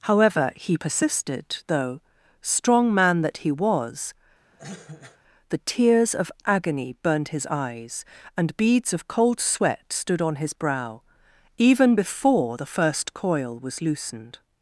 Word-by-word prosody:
However, 215 Hz, -1 st, +4 dB
he 170 Hz, -, -2 dB
persisted, 165 Hz, -, -2 dB
though, 135 Hz, -5 st, -3 dB, 0.4 s
strong 240 Hz, -2 st, +3 dB
man 180 Hz, -3 st, +5 dB
that 155 Hz, -, -3 dB
he 155 Hz, -, -2 dB
was, 165 Hz, -, -2 dB, 1.4 s
the -, -, -2 dB
tears 230 Hz, -2 st, +3 dB
of 190 Hz, -3 st, -3 dB
agony 160 Hz, -11 st, -1 dB
burned 155 Hz, -3 st, 0 dB
his 150 Hz, -4 st, -5 dB
eyes 120 Hz, -6 st, -6 dB, 0.3 s
and 165 Hz, -3 st, -2 dB
beads 230 Hz, -1 st, +3 dB
of 170 Hz, -, -5 dB
cold 235 Hz, +1 st, +1 dB
sweat -, -, 0 dB
stood 175 Hz, -2 st, -1 dB
on 160 Hz, -2 st, -1 dB
his 150 Hz, 0 st, -5 dB
brow 130 Hz, -8 st, -5 dB, 0.6 s
even 250 Hz, -1 st, +6 dB
before 205 Hz, -, +1 dB
the 140 Hz, -, -8 dB
first 155 Hz, 0 st, -1 dB
coil 135 Hz, -11 st, -3 dB
was 130 Hz, +4 st, -9 dB
loosened. 120 Hz, -8 st, -6 dB
165 Hz, 130 wpm, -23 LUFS, 140-220 Hz, 1.4 s, even